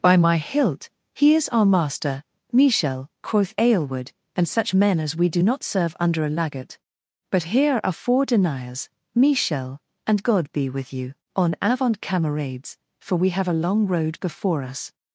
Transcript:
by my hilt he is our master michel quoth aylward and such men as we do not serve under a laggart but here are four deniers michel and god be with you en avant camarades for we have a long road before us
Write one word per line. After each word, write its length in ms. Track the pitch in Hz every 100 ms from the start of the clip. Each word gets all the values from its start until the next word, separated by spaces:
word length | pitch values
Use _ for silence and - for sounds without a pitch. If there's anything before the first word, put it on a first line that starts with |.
by 160 | 180 180
my 200 | 170 165
hilt 520 | - 285 233 139 - _ _
he 220 | - 294
is 120 | 311 -
our 160 | 226
master 580 | 202 190 151 - 143 135 _ _ _
michel 580 | 240 277 - 147 131 135 _
quoth 320 | - 214 196 -
aylward 520 | 240 202 139 131 127 _ _
and 140 | - 175
such 260 | - -
men 240 | 190 202 170
as 160 | 156
we 140 | 160 175
do 160 | 175
not 220 | 185 269
serve 320 | - 190 170 -
under 260 | 175 165
a 60 | 151
laggart 480 | 156 156 139 127 - _ _ _ _ _
but 120 | 185
here 360 | 165 233 294 254
are 100 | -
four 320 | 165 - 254
deniers 640 | 269 226 180 135 123 127 - _ _
michel 680 | 233 285 262 - 143 131 139 _ _ -
and 180 | 208
god 300 | - 208 147
be 180 | 147 135
with 220 | 135 131
you 220 | 131 127 - _ -
en 180 | 175 -
avant 400 | 214 247 254 214
camarades 760 | - 180 156 147 139 131 - - _ _
for 160 | - 170
we 140 | 185
have 180 | 175 180
a 60 |
long 340 | 160 175 208 202
road 320 | 175 160 156
before 440 | 175 - 196 156
us 280 | 131 131 - _ _